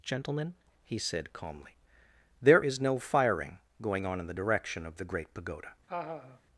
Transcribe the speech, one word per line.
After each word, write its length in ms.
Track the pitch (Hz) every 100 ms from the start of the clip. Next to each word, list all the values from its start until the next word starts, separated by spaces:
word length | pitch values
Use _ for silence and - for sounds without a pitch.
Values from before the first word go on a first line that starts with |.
"Gentlemen," 520 | - 127 - 147 160 180 _ _
he 140 | _ 110
said 340 | - 85 76
calmly, 440 | - 85 73 69 _ _ - - _ _ _
"there 240 | 127 170
is 160 | 147 127
no 220 | 135 131
firing 600 | - 143 123 87 73 90 _ _
going 240 | 113 98
on 160 | 95 92
in 60 | 85
the 80 |
direction 540 | 90 101 104 - - 82
of 100 | 80
the 80 |
Great 280 | 90 92 80
Pagoda. 420 | - 87 76 - - _ 175 156 156 131 127 _